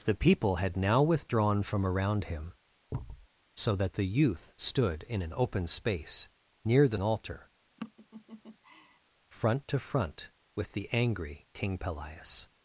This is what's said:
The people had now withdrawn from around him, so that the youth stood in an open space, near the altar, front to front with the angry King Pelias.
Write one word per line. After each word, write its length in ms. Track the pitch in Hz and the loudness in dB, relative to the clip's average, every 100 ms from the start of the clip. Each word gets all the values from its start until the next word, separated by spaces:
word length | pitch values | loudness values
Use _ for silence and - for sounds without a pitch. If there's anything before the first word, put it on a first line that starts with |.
The 120 | - | 0
people 400 | 101 170 190 107 | 2 4 4 2
had 200 | 87 95 | 0 0
now 280 | 92 98 120 | 0 2 4
withdrawn 580 | 151 160 - 117 104 104 | 4 2 0 2 4 2
from 240 | 98 104 | 0 0
around 380 | 95 92 98 104 | 0 2 0 0
him, 300 | 90 82 80 - _ _ _ - - - - _ _ | -2 -6 -8 -14 _ _ _ -8 -8 -16 -20 _ _
so 200 | - - | -2 0
that 180 | 98 95 | 2 0
the 120 | - | 0
youth 480 | 95 113 147 87 - | 0 4 2 2 -10
stood 460 | - - - 110 80 - | -6 -2 2 0 -2 -6
in 140 | 110 | -4
an 100 | 85 | -4
open 320 | - 127 101 87 | -2 -2 0 -2
space, 640 | - 117 90 - - - _ _ _ | -2 -2 -4 -4 -4 -6 _ _ _
near 240 | 110 127 143 | 4 6 6
the 120 | 104 | 4
altar, 520 | 110 110 - 69 - _ _ _ - - 214 220 - 220 220 - _ - - _ _ _ _ | 0 -2 -4 -12 -14 _ _ _ -14 -14 -20 -20 -20 -20 -20 -20 _ -20 -20 _ _ _ _
front 380 | - 113 131 - | 0 2 2 0
to 100 | 139 | -4
front 520 | - 139 85 - - _ _ - | -2 -2 -2 -6 -18 _ _ -6
with 160 | - | -4
the 180 | 104 98 | -6 -2
angry 540 | 117 120 98 76 76 _ | 0 0 0 -6 -10 _
King 240 | - 101 92 | -6 -4 -2
Pelias. 720 | 95 76 73 78 - - - _ | -4 -6 -10 -12 -8 -8 -8 _